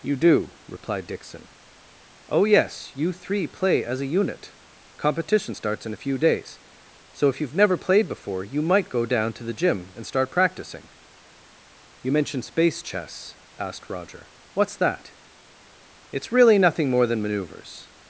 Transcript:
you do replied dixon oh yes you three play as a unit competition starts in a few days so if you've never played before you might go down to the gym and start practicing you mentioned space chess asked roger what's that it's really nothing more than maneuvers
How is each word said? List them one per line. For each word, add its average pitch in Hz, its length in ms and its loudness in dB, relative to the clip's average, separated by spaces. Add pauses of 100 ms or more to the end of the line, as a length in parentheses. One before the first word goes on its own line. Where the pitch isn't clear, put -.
you 139 140 -2
do 131 340 4 (180)
replied 98 380 -6
dixon 85 420 -12 (800)
oh 175 160 2
yes 202 520 2
you 160 180 -2
three 190 320 -4
play 156 380 0
as 127 180 -4
a 139 60 -4
unit 156 480 -4 (420)
competition 151 560 0
starts 107 340 -6
in 110 80 -6
a 107 120 -10
few 135 160 -2
days 135 400 0 (540)
so 143 160 2
if 131 120 -2
you've 135 140 -4
never 185 240 4
played 196 280 2
before 98 380 -6
you 131 160 -4
might 175 300 2
go 117 160 0
down 113 280 0
to - 80 -14
the 113 120 -6
gym 104 420 -2
and 113 80 -10
start 131 260 -2
practicing - 600 -2 (1120)
you 131 100 -2
mentioned 143 320 -2
space - 380 0
chess - 560 -12 (200)
asked 98 300 -8
roger 87 400 -12 (240)
what's 196 240 0
that - 380 -4 (1000)
it's - 200 -8
really 233 260 8
nothing 165 320 4
more 123 160 4
than 113 160 -2
maneuvers 92 680 -6 (200)